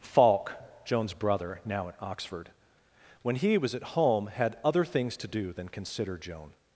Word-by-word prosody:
Falk, - - +6 0.3
Joan's 110 -5 0
brother, 95 -2 -1
now 100 -4 -3
at 90 - -13
Oxford, - - -8 0.7
when 120 0 0
he 205 +9 +4
was 125 - 0
at 125 - -6
home 110 -11 +3
had 115 +1 -1
other 160 +4 +5
things 125 -8 -1
to - - -8
do 100 -5 -4
than 90 +1 -10
consider 95 0 -5
Joan. 80 -3 -12
110 Hz, 170 wpm, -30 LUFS, 90-125 Hz, 0.7 s, Falk